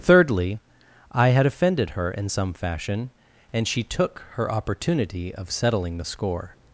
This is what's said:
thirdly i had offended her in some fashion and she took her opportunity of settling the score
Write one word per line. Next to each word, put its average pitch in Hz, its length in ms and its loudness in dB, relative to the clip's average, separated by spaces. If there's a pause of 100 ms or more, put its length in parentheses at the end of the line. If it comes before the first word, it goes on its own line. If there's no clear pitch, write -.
thirdly 107 580 4 (520)
i 123 180 4
had 135 160 6
offended 147 460 0
her 90 200 -4
in 101 180 -6
some 95 260 -4
fashion 101 560 -6 (420)
and 113 160 -2
she 120 160 -2
took - 400 -4 (100)
her 113 180 -2
opportunity 104 840 -2
of 92 180 -10
settling 92 460 0
the 82 80 -8
score 92 500 -6 (180)